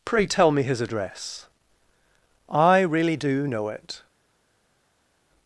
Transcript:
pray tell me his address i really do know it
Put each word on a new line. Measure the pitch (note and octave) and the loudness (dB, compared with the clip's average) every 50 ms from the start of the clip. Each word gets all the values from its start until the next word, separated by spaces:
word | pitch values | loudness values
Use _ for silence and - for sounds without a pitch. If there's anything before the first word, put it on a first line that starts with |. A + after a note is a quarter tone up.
| _ | _
pray | - A#3+ A3+ G3 | 0 0 0 0
tell | - - - F3+ D#3+ | 0 2 4 4 4
me | D3 C#3+ C3 | 4 2 0
his | B2+ C3+ A2+ | -2 -2 -4
address | A#2+ G#2+ A2+ G#2+ F#2+ F2+ - - - - - - - _ _ _ _ _ _ _ _ _ _ _ _ _ _ _ _ _ _ _ _ - | -4 -6 -4 -6 -6 -6 -8 -14 -16 -14 -16 -16 -20 _ _ _ _ _ _ _ _ _ _ _ _ _ _ _ _ _ _ _ _ -4
i | C3+ C#3+ D#3+ F3 F#3 F#3+ | 0 2 4 6 4 4
really | F#3+ E3+ D3+ D#3+ E3 E3 D#3+ | 2 2 0 0 0 0 -2
do | C3+ D3 C#3+ C3+ C3+ C#3+ | -2 -2 -2 -2 -2 -2
know | C#3+ A#2+ G#2+ G#2+ G#2 | -4 -4 -4 -4 -6
it | A2 - - - - - _ _ _ _ _ _ _ _ _ _ _ _ _ _ _ _ _ _ _ _ _ _ _ _ _ _ _ _ _ | -8 -10 -14 -16 -18 -18 _ _ _ _ _ _ _ _ _ _ _ _ _ _ _ _ _ _ _ _ _ _ _ _ _ _ _ _ _